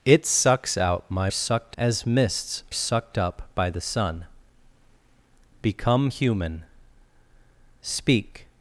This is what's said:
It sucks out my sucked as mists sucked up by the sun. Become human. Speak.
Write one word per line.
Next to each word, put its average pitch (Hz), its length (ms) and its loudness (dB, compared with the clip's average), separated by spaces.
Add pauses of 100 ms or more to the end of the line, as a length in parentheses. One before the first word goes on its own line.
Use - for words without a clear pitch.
It 151 220 6
sucks - 540 2
out 90 300 0
my 95 200 0
sucked - 460 -4
as 120 300 0
mists - 640 0
sucked - 460 -4
up 87 260 -2 (120)
by 90 140 0
the 87 100 -6
sun. 85 460 -4 (1400)
Become 123 480 0
human. 87 560 -2 (1160)
Speak. - 640 -2 (140)